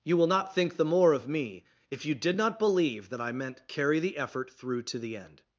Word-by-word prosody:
you 175 +3 +2
will 165 -1 +6
not 190 +1 +1
think 180 -2 +1
the 160 - +2
more 170 0 +6
of 130 -3 -3
me, 130 - -4 0.3
if 135 0 -8
you 155 0 0
did 175 +6 0
not 220 +1 +1
believe 165 - +1
that 125 -1 -7
I 120 0 -3
meant 130 0 -8
carry 150 +1 +1
the 185 -1 -3
effort 130 -2 -5
through 125 -2 -6
to 125 - -5
the 115 -1 -7
end. 80 -8 -17
145 Hz, 245 wpm, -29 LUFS, 125-175 Hz, 0.3 s, will